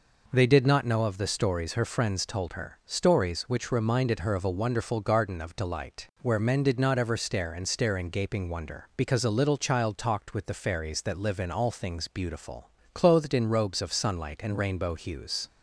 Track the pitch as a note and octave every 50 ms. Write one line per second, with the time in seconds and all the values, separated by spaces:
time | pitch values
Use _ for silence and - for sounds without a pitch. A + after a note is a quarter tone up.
0 | _ _ _ _ _ - - B2+ B2+ A#2 C#3 C#3+ A#2+ C3+ C#3+ C#3+ - A#2+ A2+ A2
1 | A2+ G#2+ F#2 G2 G#2 F2+ - - A#2+ G2 F2 E2+ E2+ E2 - A#2+ A2+ - - -
2 | A#2+ G#2 F#2+ F#2 - - - G#2 F2+ E2 - F2 - - - _ _ - - -
3 | - F3+ F3 C3+ F#2+ F2 E2 - - - B2 A#2+ - - C3 A#2 A2 A2 A#2 B2+
4 | C3 A#2 A2+ - - A2 G2+ F#2 F#2 G2 F2+ F#2 A2 B2 B2 A#2 - - B2 A2
5 | G2 - A2 A2+ A2 F#2+ F#2 E2 D#2 E2 - - - F2+ F2 D#2 C#2 B1+ _ -
6 | - - _ _ - B2 A2+ G2+ G#2+ A#2+ C3 C#3+ C#3 C#3 B2 A#2+ C3+ C3+ C3+ B2
7 | A#2+ A2 A#2 G#2+ - - - G2+ F2 E2 D#2 F2 F#2 - - - B2+ A2 G2 F#2
8 | F2 E2+ E2+ G2+ G2 - - G2+ F#2 F2 E2+ E2 D#2+ - D2+ D#2+ - _ _ -
9 | C3 - C3+ A2+ A2+ A#2 G#2 A2+ D3 D3 D3 - - - C#3 B2 A#2 A2 G#2 -
10 | - A#2 G#2+ G2 _ - - A2 - - G2 - - A2 F#2 E2 D#2+ D#2+ D#2 -
11 | - G#2+ F2 E2+ G2+ G#2+ F#2+ G2 F#2+ F2 - G#2 A#2+ A#2+ - - - F#2 E2+ E2
12 | - - _ - F2+ E2 D#2 - - - - - - _ _ _ _ - _ -
13 | - F3 E3 E3 D3+ C#3+ C#3+ B2+ A#2 A2 A2+ A2+ G#2+ G2+ F2+ - G2+ F2+ - -
14 | - A2+ F#2+ E2+ D#2+ D2+ D2 - - A2 G2+ G2 G2+ G2 F#2+ F2 F#2 F2 E2 D#2
15 | - F#2+ - - A2 G2+ - - - - _ _